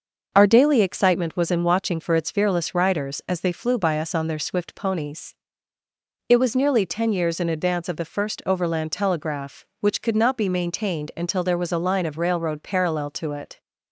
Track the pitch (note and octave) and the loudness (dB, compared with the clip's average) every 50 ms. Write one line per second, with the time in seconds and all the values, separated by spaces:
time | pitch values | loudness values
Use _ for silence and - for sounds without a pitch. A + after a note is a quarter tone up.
0 | _ _ _ _ _ _ _ G3 G3+ G3+ A3+ A#3+ C#4+ D4+ D4+ A#3+ G3+ F3+ - - | _ _ _ _ _ _ _ 6 6 8 8 6 6 6 4 4 2 2 0 2
1 | G3+ F#3 F3+ G3 F3 D#3+ - F3+ E3+ - F3+ E3+ F3 F3 F3 - - - F3 D#3+ | 2 2 2 2 -2 -4 -2 -2 0 0 0 0 2 2 2 0 0 -2 -4 -4
2 | - - E3 E3 D#3+ - - G3+ G#3 G#3 F3+ F3 E3 - - F3+ F3+ F#3+ F#3+ D#3 | 0 0 0 0 0 -2 -2 0 0 2 0 0 -2 -2 0 0 2 2 0 -2
3 | C#3 C#3 C#3 - _ - F#3 - - F#3 F3 - - A#3 B3+ A3 F3+ D#3+ D3+ D#3 | -4 -6 -8 -10 _ -6 -4 -2 0 -2 -2 0 -2 0 0 2 2 0 0 0
4 | D#3 - - E3 D#3+ D#3+ D#3 D3+ - - - F3+ F3 - _ - - F#3+ F#3+ F3 | -2 -2 -2 -2 -2 -2 -4 -4 -6 -4 -4 -4 -4 -4 _ -6 -4 -2 -2 -2
5 | D3 D3 D3 - - - _ _ _ _ _ _ _ _ _ _ _ _ _ _ | -4 -6 -8 -12 -16 -18 _ _ _ _ _ _ _ _ _ _ _ _ _ _
6 | _ _ _ _ _ _ A#3+ A#3+ C4 A#3 - B3+ C4+ C#4+ C#4 A3+ F#3+ - - G#3+ | _ _ _ _ _ _ 4 4 4 2 2 2 2 4 2 2 0 0 -2 -2
7 | A3+ A3+ G#3 F3+ F3 E3+ E3+ - F3 E3+ E3 D#3 E3+ F3+ F3+ F3 E3 - E3 D#3 | -2 0 0 0 0 -2 0 0 -2 -2 -2 -2 -2 -2 -2 -2 -4 -6 -6 -6
8 | E3 - - G3+ G#3 G#3+ - - - - F#3+ F3 F3+ E3 E3 D#3+ D#3+ D#3 - - | -6 -6 -2 -4 -4 -4 -6 -6 -2 -2 -2 0 0 -2 -2 -2 -2 -4 -4 -2
9 | G3+ G3 F3+ D#3 - D#3+ D3 C#3+ C#3 C#3 - - _ _ _ _ - G#3 - - | 0 0 0 -2 -2 -6 -6 -6 -8 -10 -14 -18 _ _ _ _ -2 -2 -2 0
10 | - A#3 G#3 G#3+ A3 B3+ C4 - G#3+ F#3 F#3 F3+ F3 E3+ - - A3 G3+ F3 D#3 | -4 0 2 2 2 2 2 0 -2 0 0 0 -2 -2 -4 -4 -4 -4 -2 -4
11 | D3 - - - E3+ E3+ - F#3+ F3 F3+ F3 F3 F3 E3+ F3 E3 F3 F3+ G3 F#3+ | -6 -6 -6 -6 -4 -2 -2 -2 0 0 0 0 0 -2 -2 -2 0 0 0 0
12 | F3 D#3+ D3 D#3 E3+ F3+ F3+ E3+ E3 D#3+ D#3 D3+ - - - F#3 F3+ E3+ D#3+ D3+ | -2 -4 -4 -2 -2 0 0 0 -2 -4 -4 -6 -8 -4 -2 0 0 0 0 -2
13 | D3 D3 _ - E3 D3+ D3 C#3+ - _ - _ _ _ _ _ _ _ | -4 -4 _ -6 -6 -6 -6 -6 -10 _ -18 _ _ _ _ _ _ _